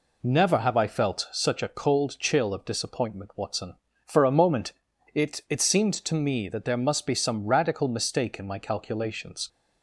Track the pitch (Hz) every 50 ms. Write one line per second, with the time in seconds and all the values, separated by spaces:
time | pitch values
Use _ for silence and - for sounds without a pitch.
0 | _ _ _ _ - 123 127 151 190 185 160 113 107 127 110 117 107 104 - -
1 | 113 98 90 - - - - - - 143 127 - 123 - _ - - 147 143 143
2 | 143 135 - _ - - - 143 117 101 98 95 _ - 107 - - - - -
3 | 127 110 92 95 98 98 - - 98 - - - 95 90 - _ _ _ _ _
4 | _ - - 151 139 131 135 156 175 180 151 113 95 - _ _ _ _ _ _
5 | _ - _ 151 151 - - - _ _ 151 - - - - 190 220 208 180 -
6 | _ - 165 156 147 143 135 117 101 90 - 107 - 127 123 123 123 139 147 -
7 | - - 123 - - 127 113 107 101 104 123 143 165 165 156 - 151 131 117 113
8 | - - - - 123 110 - - 95 98 98 95 - - 110 104 - - 113 110
9 | 113 110 107 - - - - - - - _ _ _ _ _ _